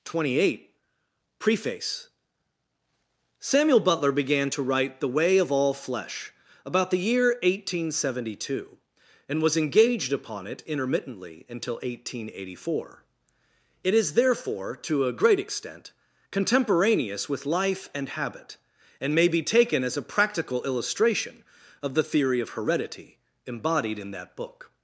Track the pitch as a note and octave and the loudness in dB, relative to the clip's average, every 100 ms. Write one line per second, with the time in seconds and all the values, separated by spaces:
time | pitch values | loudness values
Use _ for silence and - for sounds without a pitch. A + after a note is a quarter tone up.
0 | - E3 D3 C3 D3+ A#2 _ _ _ _ | -4 -2 0 2 2 0 _ _ _ _
1 | _ _ _ _ G#3+ A3 C3 F2+ - - | _ _ _ _ 0 2 -2 -6 -8 -8
2 | - _ _ _ _ _ _ _ _ _ | -14 _ _ _ _ _ _ _ _ _
3 | _ _ _ _ - C#4 D#4 A#3+ F3 D#3+ | _ _ _ _ 2 4 6 6 6 2
4 | C#3+ C#3 C3+ C#3+ C#3 C#3 C3 C3 C3+ C3+ | 2 2 0 0 0 -2 0 0 -2 -2
5 | C3+ C3+ E3+ F#3+ D#3 C#3 C#3 C3 - A#2+ | -2 0 2 2 2 2 2 -2 -6 -6
6 | - - - _ _ - C#3+ F#3 F#3 F#3 | -6 -12 -12 _ _ -16 -4 -2 0 0
7 | G3 B3 B3 A#3+ F3+ G3 - F3 D#3+ D3 | 2 2 2 2 0 0 -4 -4 -4 -2
8 | C#3 B2+ A2+ G#2 - C3+ C3 - _ _ | -2 -4 -6 -8 -6 -6 -6 -18 _ _
9 | _ _ - D#3 D#3 D#3+ D3+ E3+ A#3 A#3+ | _ _ -6 0 2 2 4 6 4 2
10 | C3 C3+ - G2+ F#2+ - - D3 B2+ E3 | -2 -4 -4 -10 -10 -12 -6 -4 -2 -2
11 | - G#2 F2 D#2+ - - - - B2+ A#2+ | -4 -12 -12 -14 -14 -10 -6 -6 -6 -8
12 | - B2 A2 G2 F#2+ F2+ - D3 E2 - | -10 -10 -10 -10 -12 -8 -4 -4 -6 -18
13 | _ _ _ _ _ _ _ _ F#3 A3 | _ _ _ _ _ _ _ _ 2 2
14 | E3+ D#3 C4 A#3+ C#3 G2+ G2 C3 - D3 | 4 4 4 2 -2 -4 -6 -8 -2 2
15 | C3 A#2+ A3+ G#3 - - F2 D#2+ - _ | 2 4 4 4 2 -8 -10 -14 -20 _
16 | _ _ _ - G2 B3+ A3+ F3 G#3 G3+ | _ _ _ -2 2 2 4 2 4 2
17 | A2 G2+ - C#3 C#3 E3+ G3 F#3+ - C#3+ | 0 -6 -4 -4 -2 0 0 -2 -6 -8
18 | C3+ D#3 C3+ - - - _ _ _ _ | -6 -4 -6 -8 -18 -20 _ _ _ _
19 | C3+ D#3 F3 E3 - A#3 A#3+ C#3+ B2+ C#3+ | 0 4 4 2 2 2 4 2 0 -4
20 | - - G#3 F3 - B2+ C#3 B2+ A2 - | -2 0 2 0 -4 -4 -2 -2 -4 2
21 | A#3 G#3+ F2+ D#2 _ - - _ C#3+ C3+ | 2 2 -4 -12 _ -20 -20 _ -2 0
22 | D3+ D#3 C3 B2 A2 - A2 C3 G2+ - | 2 2 2 2 -2 -2 0 0 -2 -10
23 | - _ _ _ - A#2 D#3 D#3+ A2+ G#2+ | -18 _ _ _ -12 -4 -2 0 -2 -6
24 | G2 F#2+ F#2 - G#2+ - - _ | -8 -10 -12 -10 -12 -12 -20 _